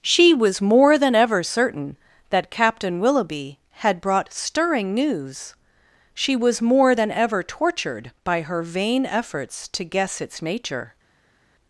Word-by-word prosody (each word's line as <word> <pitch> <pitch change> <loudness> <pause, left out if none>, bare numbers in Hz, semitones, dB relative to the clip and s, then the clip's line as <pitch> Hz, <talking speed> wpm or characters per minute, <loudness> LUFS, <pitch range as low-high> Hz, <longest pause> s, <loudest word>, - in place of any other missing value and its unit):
She 345 -1 +7
was 215 - +1
more 255 +9 +6
than 280 -3 +2
ever 220 -4 +3
certain 160 - -2 0.4
that 185 -2 0
Captain 225 -6 0
Willoughby 155 - -1
had 200 -6 -2
brought 195 -1 -1
stirring 280 - -2
news; 160 - -4 0.6
she 275 - 0
was 240 -1 +1
more 255 +2 +4
than 220 -3 0
ever 220 -5 -1
tortured 170 - -4
by 175 -2 -2
her 170 +1 -5
vain 205 +10 -2
efforts 230 0 -6
to 195 - -6
guess 190 +2 -4
its - - -10
nature. 175 +9 -7
215 Hz, 140 wpm, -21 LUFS, 180-250 Hz, 0.6 s, She